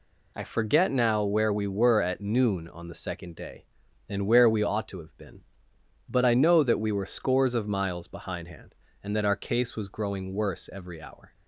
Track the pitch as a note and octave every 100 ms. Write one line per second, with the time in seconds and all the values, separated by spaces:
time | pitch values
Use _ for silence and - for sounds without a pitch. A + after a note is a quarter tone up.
0 | _ _ _ - G#2 - A2 D3 F#3 C3+
1 | A#2 G#2+ G2+ G#2 G#2+ G#2 G2+ G2 A#2+ A2
2 | F2+ F2+ G2+ A#2+ B2 F#2 D#2+ E2 E2+ D#2+
3 | - F2 F2+ E2 D#2+ C2 _ _ _ _
4 | - G2+ G2+ A#2+ A#2+ A2 G2+ G#2 - F#2
5 | D#2+ _ D2+ - _ _ _ _ _ _
6 | - B2 B2 A#2+ D#3 F3 B2 G#2 A2 G2+
7 | F#2+ - - C3 C3 A#2+ G#2 G2+ F#2+ F2+
8 | E2+ F2+ - F2 F2 F2 - _ _ _
9 | G2+ G#2+ G#2 G2+ - A#2+ B2 - G2 -
10 | G2+ G2 F#2+ G2 G#2 E2+ - G2 F2+ E2
11 | D2 - - _